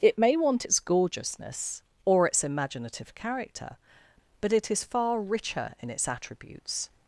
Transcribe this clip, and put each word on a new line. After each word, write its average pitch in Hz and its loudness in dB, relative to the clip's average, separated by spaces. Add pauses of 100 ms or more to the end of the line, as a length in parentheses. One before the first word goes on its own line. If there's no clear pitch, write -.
It - 6
may 233 6
want 294 2
its - 0
gorgeousness - -2 (220)
or 185 6
its - 0
imaginative 139 -6
character, - -8 (640)
but 208 2
it 220 2
is 208 -2
far 233 0
richer 196 -4
in 120 -8
its - -2
attributes. - -8 (180)